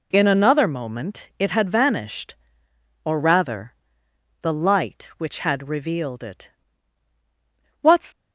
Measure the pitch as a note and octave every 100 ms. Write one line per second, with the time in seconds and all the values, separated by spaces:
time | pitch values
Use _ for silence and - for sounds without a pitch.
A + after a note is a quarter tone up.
0 | _ G3 G3+ G3 G#3 D4 G3 C3 A#2 A#2
1 | D#3 - - _ G3 G3+ G3 G#3+ C#4 F3
2 | G#2+ - - - _ _ _ _ _ _
3 | D#3 D#3 D#3 F3+ D3 G#2+ A2 _ _ _
4 | _ _ _ _ E3 D3+ F3 G3+ A#2 _
5 | - - D#3+ - E3+ C#3 C3+ D3+ D3 E3+
6 | D3+ B2 A2 F#2 - _ _ _ _ _
7 | _ _ _ _ _ _ _ _ D4+ E4+
8 | - - _